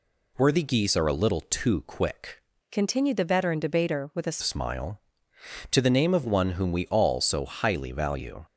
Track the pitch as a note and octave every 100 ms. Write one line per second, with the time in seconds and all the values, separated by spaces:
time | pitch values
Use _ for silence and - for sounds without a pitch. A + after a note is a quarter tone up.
0 | _ _ _ - C#3 D#3 C#3+ B2 G2+ F2+
1 | D#2 D2 G#2+ E2+ - - B2+ E2+ - -
2 | E2+ - - - _ _ _ - G3+ B3+
3 | C#4+ G#3 E3+ F#3 F3+ D#3+ D#3 E3 E3+ D3
4 | C#3 F3 E3 - - - B2 B1+ C#2 G#2
5 | _ _ _ _ - - - - B2+ B2+
6 | E3 F3+ B2+ G2 F#2 F2 F#2 F2 F2+ A2
7 | D#2+ B1+ - D2+ C2+ - A2+ E2+ C2 B1+
8 | D2 C#2 A#1+ A1 E2